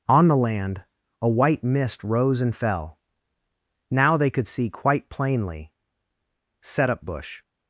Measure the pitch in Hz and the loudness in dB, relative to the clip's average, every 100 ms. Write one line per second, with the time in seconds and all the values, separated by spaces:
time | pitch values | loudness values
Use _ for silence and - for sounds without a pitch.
0 | - 139 170 139 120 107 95 92 - _ | 4 4 6 4 2 0 -4 -6 -12 _
1 | _ _ 117 113 143 156 123 135 127 - | _ _ 0 2 2 0 0 0 -2 -4
2 | 101 113 131 127 123 110 113 92 80 - | -2 0 0 0 -2 -2 -2 -2 -6 -16
3 | _ _ _ _ _ _ _ _ _ 131 | _ _ _ _ _ _ _ _ _ 0
4 | 139 160 143 135 110 - 117 - 139 143 | 2 2 0 0 -4 -4 -4 -2 -2 -2
5 | _ - 135 131 98 78 78 _ _ _ | _ -6 -2 -2 -4 -8 -14 _ _ _
6 | _ _ _ _ _ _ - - 127 120 | _ _ _ _ _ _ -6 -2 0 -2
7 | 92 78 - - _ _ | -6 -10 -12 -18 _ _